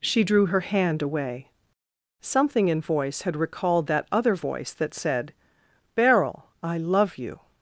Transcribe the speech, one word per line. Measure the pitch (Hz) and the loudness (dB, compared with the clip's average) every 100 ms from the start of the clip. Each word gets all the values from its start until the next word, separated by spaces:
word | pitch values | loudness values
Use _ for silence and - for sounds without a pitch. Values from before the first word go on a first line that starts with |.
She | - 226 | 0 0
drew | 208 208 196 | 4 4 4
her | 190 | 0
hand | 180 202 180 156 | 0 0 0 0
away. | 143 151 131 123 - _ _ _ _ _ _ _ | -2 -4 -4 -8 -14 _ _ _ _ _ _ _
Something | - 262 285 233 190 | -2 0 2 2 2
in | 160 | 0
voice | 156 151 139 - | 0 -2 -2 -4
had | 190 | -6
recalled | 156 160 - 180 175 147 | -2 -4 -2 0 0 2
that | 151 - | -2 0
other | 220 233 | 0 0
voice | 190 143 131 127 | 0 -4 -6 -8
that | - 151 | -6 -6
said, | - 160 127 104 _ _ _ _ _ _ - | -4 -2 -2 -4 _ _ _ _ _ _ 0
"Beryl, | 247 233 135 - - _ | 4 4 2 -6 -20 _
I | 170 170 | -6 -4
love | 165 185 202 - | 0 2 2 -2
you!" | 117 - _ _ | -10 -10 _ _